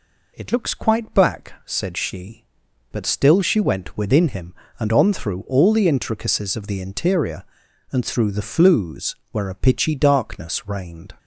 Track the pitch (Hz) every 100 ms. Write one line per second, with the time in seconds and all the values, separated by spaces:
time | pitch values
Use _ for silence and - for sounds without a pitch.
0 | _ _ _ - 101 240 - - - 226
1 | 220 - 147 - - - - - 95 90
2 | - 92 95 110 _ _ _ _ _ 107
3 | - - 135 190 185 214 175 95 90 -
4 | 104 139 175 95 87 - - - 107 113
5 | 196 196 - 92 - 131 185 220 190 135
6 | - 110 - - 101 110 101 98 95 -
7 | 180 190 104 78 - _ _ _ _ 127
8 | - - 107 104 - - 185 147 87 67
9 | - - _ 110 98 92 135 120 - 143
10 | 143 143 110 - 82 - 98 101 90 82
11 | 85 -